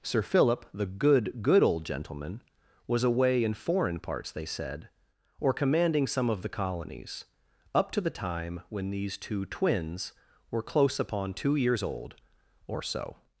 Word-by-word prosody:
"Sir - - +1
Philip, 120 +1 +4
the 100 0 -2
good 115 +1 +3
good 170 - +7
old 80 -1 +3
gentleman, 75 - -7 0.5
was 120 +1 +1
away 125 0 +4
in 110 -1 +1
foreign 165 - 0
parts, - - -6
they 80 - -7
said, 80 - -6 0.5
or 135 - +3
commanding 150 +1 +3
some 125 -2 +1
of 110 -5 -1
the - - -4
colonies, 90 -4 -6 0.5
up - - +3
to - - 0
the - - 0
time 85 -1 -5
when 95 -2 -4
these 100 0 -4
two 100 -2 -4
twins 85 -1 -1 0.4
were 115 -1 -2
close 140 +1 +3
upon 95 -2 -2
two 140 +10 +1
years 125 -6 +2
old, - - -6 0.5
or - - -4
so. - - -5
105 Hz, 160 wpm, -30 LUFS, 90-130 Hz, 0.5 s, good